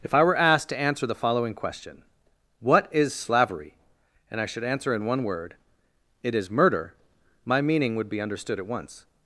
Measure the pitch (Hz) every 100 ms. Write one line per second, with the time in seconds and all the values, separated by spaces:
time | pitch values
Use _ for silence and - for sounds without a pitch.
0 | - 139 170 175 165 151 - 131 143 143
1 | 123 110 117 120 117 101 90 - - -
2 | _ _ _ _ _ _ 113 175 - 151
3 | 143 - - 117 120 85 76 _ _ _
4 | _ _ _ 110 110 - 117 135 139 110
5 | 107 131 110 85 87 - _ _ _ _
6 | _ _ 123 113 92 110 180 92 80 _
7 | _ _ _ _ - 131 147 160 127 113
8 | 107 104 104 101 - 98 95 117 69 -
9 | _ _